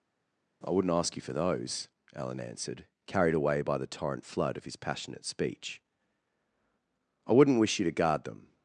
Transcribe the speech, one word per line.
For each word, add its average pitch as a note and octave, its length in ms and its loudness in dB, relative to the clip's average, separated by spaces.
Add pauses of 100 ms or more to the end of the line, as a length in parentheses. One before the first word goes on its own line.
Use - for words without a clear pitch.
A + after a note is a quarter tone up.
(640)
"I - 60 -6
wouldn't F2+ 240 2
ask E2+ 220 0
you - 60 -10
for - 100 -10
those," C#2 560 -4 (260)
Alan C2 260 -8
answered, A#1 460 -10 (200)
carried F2 280 4
away D2 280 2
by C#2+ 160 -2
the C2 80 -4
torrent C#2 400 -6
flood C#2 320 -4
of - 80 -14
his - 120 -14
passionate - 480 -10
speech. - 560 -6 (1500)
"I G#2 60 2
wouldn't C3+ 260 8
wish A2 200 4
you G2 60 0
to E2 60 2
guard D#2 340 0
them. A1 260 -14 (140)